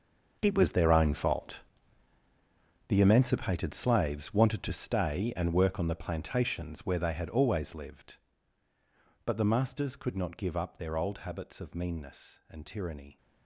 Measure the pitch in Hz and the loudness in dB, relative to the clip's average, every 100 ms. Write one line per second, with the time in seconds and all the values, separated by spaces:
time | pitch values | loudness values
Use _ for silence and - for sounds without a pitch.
0 | _ _ _ _ 208 202 87 92 82 82 | _ _ _ _ 0 4 2 4 6 8
1 | 78 73 78 73 - - _ _ _ _ | 6 2 0 -2 -6 -18 _ _ _ _
2 | _ _ _ _ _ _ _ _ - 98 | _ _ _ _ _ _ _ _ 0 4
3 | 101 117 131 - - 87 82 - 127 113 | 8 6 4 0 0 -2 -2 -2 0 2
4 | 76 73 71 98 110 110 - 87 - 110 | 0 -4 -4 4 4 2 -4 -4 -2 0
5 | 82 76 113 - 85 85 95 - 85 80 | 0 -2 -4 -2 0 4 2 2 -2 -2
6 | - 80 - 123 123 - 78 78 - 87 | -4 -6 -2 -2 -2 -4 -8 -8 -4 -2
7 | 85 80 87 120 135 85 76 78 73 73 | -2 -2 -2 0 2 0 -2 -8 -12 -14
8 | - - _ _ _ _ _ _ _ _ | -20 -20 _ _ _ _ _ _ _ _
9 | _ _ - 107 104 117 131 - 143 - | _ _ -4 0 2 2 0 -4 -6 -4
10 | 127 95 87 - 92 85 90 _ 80 80 | -6 -4 -6 -4 -4 -2 -4 _ -4 -2
11 | 92 101 - 90 - - 87 87 90 85 | -2 -4 -8 -8 -10 -12 -10 -6 -4 -6
12 | 69 - - - _ 80 76 107 90 76 | -8 -14 -18 -18 _ -14 -10 -8 -8 -8
13 | 71 - _ _ | -14 -20 _ _